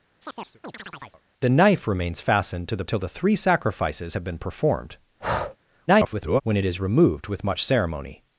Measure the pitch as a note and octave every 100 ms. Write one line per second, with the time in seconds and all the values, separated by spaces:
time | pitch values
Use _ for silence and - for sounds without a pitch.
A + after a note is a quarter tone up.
0 | _ _ D4+ - - - C4 - - -
1 | - - _ _ B2 C3 G3+ F#3 - F#2
2 | F2 E2+ - G#2 F#2 F2+ F2 F#2+ F#2 G#2
3 | F2+ - F#3+ G#3 F#3+ E3+ A2 - D#2+ -
4 | E2+ G2 F2 E2+ F#2 - D#3 D#2 A#1+ -
5 | _ _ - - - - _ _ - G#3
6 | G3 G#2 - B2+ A2+ G#2 F#2+ F2 F#2+ B2
7 | D#3+ D2 - G2+ G2 F2+ - B2+ F2 D2+
8 | C#2 - _